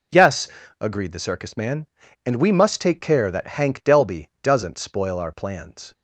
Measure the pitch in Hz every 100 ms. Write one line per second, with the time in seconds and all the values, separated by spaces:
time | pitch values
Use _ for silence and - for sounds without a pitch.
0 | _ 170 175 - - - - _ 107 101
1 | 92 85 - 90 95 - 110 147 151 _
2 | _ _ - 123 190 180 208 - 180 170
3 | - 147 101 85 - - 143 131 - 147
4 | 107 85 82 _ 139 135 90 - - 98
5 | 95 90 82 - 98 92 82 - - _